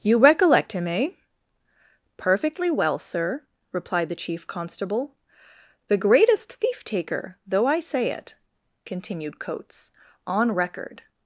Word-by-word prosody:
You 225 +2 +4
recollect 290 - +7
him 180 -4 -3
eh?" 215 - 0 1.1
"Perfectly 310 - +1
well, 310 - +1
sir," 175 - -3 0.3
replied 175 -1 -2
the 175 - -4
chief 165 0 -7
constable. 200 +10 -5 0.7
"The 205 - +4
greatest 440 - +5
thief - - -3
taker, 185 -1 -5
though 195 +5 +2
I 300 +4 +3
say 295 -7 -1
it," - - -8 0.5
continued 180 -6 -8
Coates, - - -7 0.3
"on 220 +5 +1
record. 180 -1 -4
210 Hz, 125 wpm, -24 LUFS, 180-300 Hz, 1.1 s, recollect